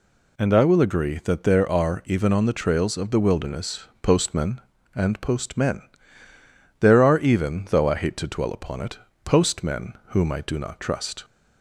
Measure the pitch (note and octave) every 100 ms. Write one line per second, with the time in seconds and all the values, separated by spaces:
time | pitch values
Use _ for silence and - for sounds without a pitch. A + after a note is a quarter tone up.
0 | _ _ _ - G2+ G#2 D3 F3+ A#2+ F2+
1 | D2 D#2 - E2+ - F#2+ F#2+ F2 E2 E2+
2 | - F#2+ G2+ G2 A2 A#2 - E2 G2+ -
3 | G2+ A#2 G2+ E2+ C#2+ C#2+ - - - _
4 | - F#2 - D#2+ D#2+ B2+ _ _ _ -
5 | F#2+ G#2+ - B2 - - C3+ - _ _
6 | _ - - - _ _ _ _ G#2+ A#2
7 | C3 D3+ C#3+ A2 D2+ E2+ G2 E2+ D2+ D2
8 | D#2+ - C#2+ - B1+ - - C2 F2+ -
9 | _ _ - D3+ E3+ - E2 B1+ A#1+ -
10 | _ G2+ E2 C#2+ - D#2 A#1 - - -
11 | - - - _ _ _